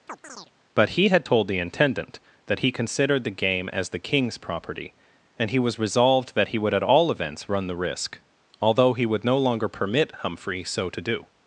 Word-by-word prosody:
But - - +4
he 190 +5 +4
had 180 -3 +4
told 110 -5 +2
the 95 -3 -1
intendant 85 0 -1 0.3
that - - -1
he 130 - +2
considered 130 +3 0
the - - -3
game 95 -1 -1
as 95 -1 -4
the 90 - -7
king's 130 - 0
property, - - -9 0.4
and 115 - -1
he 130 - +1
was 120 -3 -1
resolved 125 +4 +3
that 100 -2 +2
he 115 - -2
would 105 -1 0
at 100 0 +2
all 160 - +5
events 75 +2 -7
run 100 -2 -2
the 90 - -5
risk, 90 0 -5 0.4
although 125 +4 +5
he 120 0 0
would 110 -1 -1
no 125 +2 +3
longer 120 -5 +1
permit 125 +14 -1
Humphrey 90 +1 -6
so - - -3
to - - -9
do. - - -4
110 Hz, 200 wpm, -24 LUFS, 95-130 Hz, 0.4 s, all